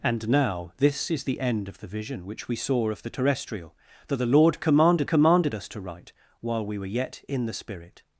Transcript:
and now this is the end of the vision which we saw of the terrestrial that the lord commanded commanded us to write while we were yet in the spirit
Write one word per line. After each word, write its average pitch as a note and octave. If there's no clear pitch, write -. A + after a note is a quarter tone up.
and A2+
now G#2
this C#3+
is D3
the C3+
end A2
of F#2+
the G#2
vision G#2+
which G2+
we B2
saw A#2+
of G#2+
the A#2
terrestrial B2+
that C#3
the B2
lord D3+
commanded D#3
commanded D#3+
us -
to A2
write F2+
while A#2
we G#2
were G2
yet A2+
in B2+
the A2
spirit F2